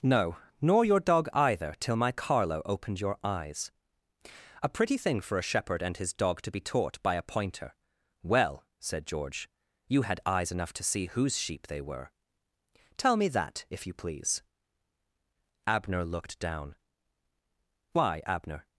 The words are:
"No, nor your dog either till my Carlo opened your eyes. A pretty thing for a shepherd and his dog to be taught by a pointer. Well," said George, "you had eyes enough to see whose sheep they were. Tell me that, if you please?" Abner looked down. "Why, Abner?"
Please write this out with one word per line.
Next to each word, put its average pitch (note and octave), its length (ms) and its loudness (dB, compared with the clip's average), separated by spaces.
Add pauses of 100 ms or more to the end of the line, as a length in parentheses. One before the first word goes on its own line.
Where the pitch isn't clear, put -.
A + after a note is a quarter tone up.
"No, G#2+ 340 4 (220)
nor G3 240 6
your G3+ 160 6
dog E3 340 4
either G2 460 2
till A#2 160 0
my A#2+ 160 2
Carlo F#2 540 2
opened G2 340 -2
your G2+ 240 -2
eyes. E2+ 480 -4 (920)
A E3+ 60 0
pretty C4 280 2
thing C#3 240 0
for G2 180 -2
a F#2 100 -2
shepherd F#2 340 0
and F2+ 140 -2
his F#2 160 -4
dog F2+ 300 0
to - 80 -6
be G2+ 100 -6
taught - 420 -2
by F#2 120 2
a F2 80 -2
pointer. - 520 -4 (480)
Well," F2+ 420 2 (140)
said - 280 -6
George, C#2+ 420 -6 (400)
"you C3+ 140 4
had G2 220 -2
eyes F#2 280 0
enough F2 220 -4
to F#2+ 100 -8
see F#2+ 220 0
whose B2+ 320 -2
sheep - 280 -6
they D2 140 -6
were. C2+ 320 -10 (840)
Tell B3+ 180 4
me G#3 120 2
that, G#2+ 420 -2
if - 160 -8
you F2+ 80 -8
please?" - 480 -4 (1200)
Abner G2 380 0
looked E2+ 340 -6
down. D2+ 380 -6 (1160)
"Why, G2 340 2
Abner?" E2 400 -4 (120)